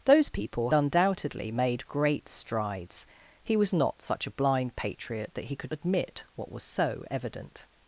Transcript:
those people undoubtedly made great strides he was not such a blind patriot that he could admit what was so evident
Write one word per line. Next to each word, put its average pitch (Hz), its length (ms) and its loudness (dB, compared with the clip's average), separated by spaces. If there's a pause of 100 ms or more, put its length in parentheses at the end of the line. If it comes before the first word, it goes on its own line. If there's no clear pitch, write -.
those 294 240 8
people 117 440 -2
undoubtedly 151 760 2
made 123 360 0
great 147 400 0
strides 101 800 -2 (360)
he 220 140 0
was 208 160 4
not 151 300 2
such - 240 -4
a 107 60 -8
blind 135 440 0
patriot - 580 -6
that - 120 -8
he 135 100 -6
could 139 180 -8
admit 175 520 -2 (120)
what - 160 -8
was - 120 -4
so - 460 0
evident - 560 -8 (220)